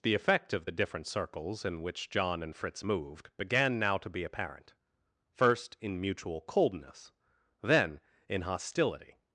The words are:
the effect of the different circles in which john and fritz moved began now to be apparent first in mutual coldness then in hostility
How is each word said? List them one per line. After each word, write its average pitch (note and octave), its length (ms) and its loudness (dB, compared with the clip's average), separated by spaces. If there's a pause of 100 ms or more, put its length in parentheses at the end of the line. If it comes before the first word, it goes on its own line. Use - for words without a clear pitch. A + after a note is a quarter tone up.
the A2 120 4
effect - 380 2
of F#2 120 -2
the F#2+ 80 -6
different E2+ 360 -2
circles F2+ 580 -4
in F2 160 -2
which F2 280 -6
john F2+ 320 0
and D#2+ 140 -6
fritz - 300 -6
moved D#2 560 -4
began B2 400 2
now G2+ 200 4
to G2+ 120 -6
be F2 140 -4
apparent E2 500 -8 (580)
first - 480 4
in F#2+ 200 -2
mutual F#2 420 -2
coldness G2+ 720 0 (500)
then G2+ 380 2 (280)
in F#2+ 140 -2
hostility F#2 760 -2 (180)